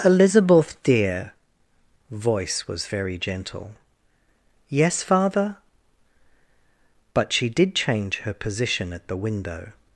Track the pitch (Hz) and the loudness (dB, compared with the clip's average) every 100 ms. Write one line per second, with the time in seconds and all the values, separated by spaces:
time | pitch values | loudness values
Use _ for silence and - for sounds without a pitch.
0 | 190 185 190 214 185 170 151 - - 120 | 6 6 6 6 8 6 6 -2 2 4
1 | 98 90 95 _ _ _ _ _ _ _ | 2 -2 -8 _ _ _ _ _ _ _
2 | _ 107 113 107 90 - - 95 - 104 | _ -4 -2 -2 -2 -6 -8 -10 -6 -6
3 | 95 90 98 92 95 98 95 107 _ _ | -6 -6 -6 -6 -8 -12 -14 -20 _ _
4 | _ _ _ _ _ _ _ 139 165 - | _ _ _ _ _ _ _ 0 0 -2
5 | - 190 196 202 202 202 _ _ _ _ | 0 2 2 0 -4 -6 _ _ _ _
6 | _ _ _ _ _ _ _ _ _ _ | _ _ _ _ _ _ _ _ _ _
7 | _ 127 110 - 120 113 190 - - 110 | _ -2 -2 -2 -2 0 0 0 -2 -2
8 | 98 - 110 98 110 101 123 - 90 85 | -4 -6 -8 -8 -8 -4 -4 -4 -6 -10
9 | - 92 110 104 90 82 92 - _ | -8 -6 -4 -4 -6 -10 -14 -20 _